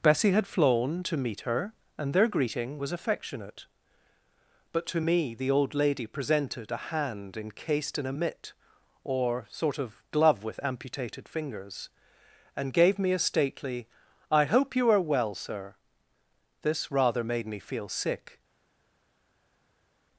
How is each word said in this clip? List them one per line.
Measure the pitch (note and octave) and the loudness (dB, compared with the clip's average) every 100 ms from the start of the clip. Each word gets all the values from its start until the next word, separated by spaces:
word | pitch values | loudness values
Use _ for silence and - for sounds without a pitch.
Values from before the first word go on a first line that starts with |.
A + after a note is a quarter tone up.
Bessie | D#3 D3+ G#3 | 6 4 4
had | F#3 G#3 | 2 0
flown | - C#3+ A#2 B2+ F3 | 2 4 4 0 -4
to | F3 D3+ | -4 -2
meet | B2 G#2 | -2 -4
her, | - A#2+ G#3 _ _ - | -2 -2 -4 _ _ -8
and | C#3 | 0
their | E3 A3+ | 2 2
greeting | F3 B2 - A#2+ D3 | 2 0 -2 -6 -6
was | C#3 | -6
affectionate; | E3+ - - - B2 G2+ - - _ _ _ _ _ _ _ _ _ _ | -6 -4 -4 -4 -10 -10 -14 -20 _ _ _ _ _ _ _ _ _ _
but | E3 - | -6 -2
to | E3+ | -2
me | D#3+ F3 C#3+ | 2 2 0
the | A2+ C3 | -2 2
old | C#3 C3+ | 2 2
lady | C#3+ D3 C#3 A2+ | 2 2 2 -4
presented | - B2 D3+ C#3 - A2 | -6 0 2 0 -6 -6
a | A#2 - | -8 -4
hand | D#3+ C#3+ G#2 G2 A2 | -4 -2 -4 -8 -8
encased | G#2+ - - D3+ - - | -8 -10 -2 -2 -2 -6
in | C3 | -4
a | |
mitt, | C#3+ E3+ - - - _ _ _ _ | -2 -4 -4 -18 -20 _ _ _ _
or | - C3 B2 A#2+ A2 | -4 0 0 0 -6
sort | - D#3 C#3 | -2 -2 0
of | A#2+ - _ | -6 -8 _
glove | D3 D#3 G#2+ | 4 6 4
with | A2 - | -2 -4
amputated | C3+ B2+ B2 - A#2+ - A2 | -6 -6 -8 -8 -8 -8 -8
fingers, | D#3+ D3+ G#2 G2 - - _ _ _ _ _ _ | -6 -6 -8 -10 -14 -16 _ _ _ _ _ _
and | - C#3 | -6 0
gave | D#3+ F3 F#3+ | 6 6 6
me | F#3 | 0
a | F3+ | 0
stately, | - E3 C#3 - C3+ B2 A2+ _ _ _ _ | 0 2 0 -2 -8 -8 -10 _ _ _ _
"I | D3+ | 2
hope | C#3+ A3 C#4 B3+ | 6 4 2 2
you | B3 | 4
are | G#3 | 4
well, | D#3+ C#3 A2 | 4 2 0
sir," | G2 - G#2+ G2 - _ _ _ _ _ _ _ _ | -4 -8 -8 -8 -16 _ _ _ _ _ _ _ _
this | D3+ D#3 - | -2 -2 -2
rather | C#3 B2+ A#2+ | 2 2 2
made | A#2 A#2+ A2 | -2 -4 -4
me | G#2 | -8
feel | - B2+ G#2 | -6 -6 -6
sick. | - E3 A2 - - _ _ _ _ _ _ _ _ _ _ _ _ _ _ _ _ _ | -4 -4 -6 -10 -20 _ _ _ _ _ _ _ _ _ _ _ _ _ _ _ _ _